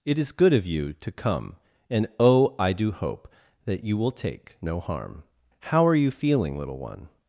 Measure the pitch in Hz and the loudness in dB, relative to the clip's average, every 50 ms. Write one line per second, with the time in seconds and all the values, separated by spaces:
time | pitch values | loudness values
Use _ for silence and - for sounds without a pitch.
0 | _ 147 143 156 151 139 - - 180 190 151 113 90 90 80 78 73 71 76 _ | _ -2 0 0 -2 -4 2 4 6 6 6 4 2 0 -2 -2 -2 -4 -8 _
1 | - - - - - 120 92 67 53 50 - _ _ _ _ _ _ _ 123 110 | -12 -12 -12 -6 -4 -4 -4 -4 -6 -10 -16 _ _ _ _ _ _ _ -2 -2
2 | 110 - _ - 117 123 127 127 135 - - - 95 92 95 90 107 110 101 - | -2 -2 _ 4 6 6 8 6 4 2 2 0 0 0 0 0 -2 -4 -2 -4
3 | - 69 52 - - - _ _ _ _ _ _ _ 120 98 - - 107 104 104 | -6 -6 -6 -8 -14 -20 _ _ _ _ _ _ _ -6 -6 -6 -4 -4 -2 -2
4 | 110 127 127 - - 95 64 - _ - _ _ - 82 82 87 - - 85 65 | -2 -4 -4 -4 -8 -8 -8 -10 _ -20 _ _ -6 -6 -6 -6 -6 -6 -8 -8
5 | 52 50 52 76 - _ _ _ _ _ _ _ - - 156 160 165 170 165 151 | -8 -12 -14 -18 -20 _ _ _ _ _ _ _ -8 -2 2 2 4 4 4 2
6 | 143 135 - - - 147 147 131 92 73 69 71 71 67 65 67 67 55 50 50 | 2 0 -2 -2 0 0 2 2 0 -2 -4 -6 -8 -8 -10 -10 -10 -12 -12 -16
7 | 73 - _ _ _ | -18 -20 _ _ _